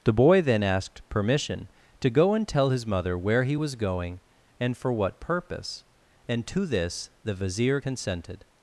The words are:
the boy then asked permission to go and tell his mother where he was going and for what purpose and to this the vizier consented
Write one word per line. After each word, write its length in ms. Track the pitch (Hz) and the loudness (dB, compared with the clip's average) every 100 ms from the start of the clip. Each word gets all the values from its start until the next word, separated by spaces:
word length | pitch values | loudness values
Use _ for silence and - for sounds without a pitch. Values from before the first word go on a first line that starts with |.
the 100 | - | 2
boy 280 | 110 139 190 | 6 8 6
then 220 | 151 110 | 4 2
asked 440 | 101 95 - - - | 2 0 -2 -16 -6
permission 600 | 110 104 143 - 92 95 _ _ _ | -2 0 0 -2 -8 -10 _ _ _
to 100 | 131 | 0
go 240 | 117 185 | 4 2
and 140 | 220 214 | 2 0
tell 220 | 147 135 | 0 2
his 180 | 127 113 | 0 0
mother 300 | 95 90 90 | -2 0 -2
where 260 | 95 120 | 2 2
he 120 | 131 | 2
was 220 | 147 151 | -2 -4
going 460 | 123 101 90 87 90 _ _ _ _ | -4 -2 -2 -4 -10 _ _ _ _
and 160 | 123 123 | -4 -2
for 160 | 131 | -2
what 260 | 117 95 - | 0 0 -2
purpose 640 | - 175 - - - - _ _ _ _ - | -6 -6 -4 -10 -10 -14 _ _ _ _ -6
and 200 | 117 - | -6 -2
to 180 | 185 | -4
this 440 | 190 107 85 - - _ | 0 0 -2 -4 -14 _
the 100 | 110 | -8
vizier 460 | 95 98 95 123 139 | -4 -4 0 0 0
consented 680 | 135 127 - 87 - 92 - _ | -2 -6 -6 -6 -8 -16 -18 _